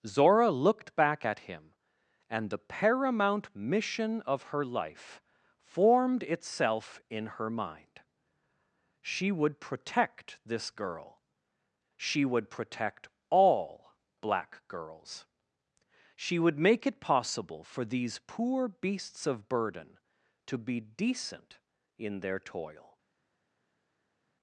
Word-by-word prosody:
Zora 195 - +7
looked 210 - +2
back 150 -1 +4
at 105 - -1
him 80 -5 -15 0.6
and 110 -2 -3
the - - -4
paramount 210 - +2
mission 220 - -1
of 135 -7 -2
her 145 0 -1
life 125 -1 -7 0.4
formed 250 +7 +5
itself 110 -9 -2
in 110 0 -6
her 110 +1 -6
mind. 85 -9 -8 1.0
She 190 +2 -1
would 150 -5 0
protect - - -2
this 115 -1 -4
girl; - - -9 0.8
she 145 -2 +1
would 120 -5 0
protect - - -6 0.2
all - - +5 0.3
black - - -2
girls. 80 0 -12 0.9
She 175 - -2
would 165 -2 +4
make 220 - +5
it 275 - -1
possible - - 0
for 125 -2 -6
these 125 -2 -3
poor 255 +2 -1
beasts 185 -3 -5
of 115 -8 -2
burden 110 - -3 0.5
to 130 - -4
be 120 +1 -4
decent 230 - -5 0.4
in 105 -3 -7
their 95 0 -4
toil. - - -12
145 Hz, 110 wpm, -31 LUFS, -, 1.0 s, Zora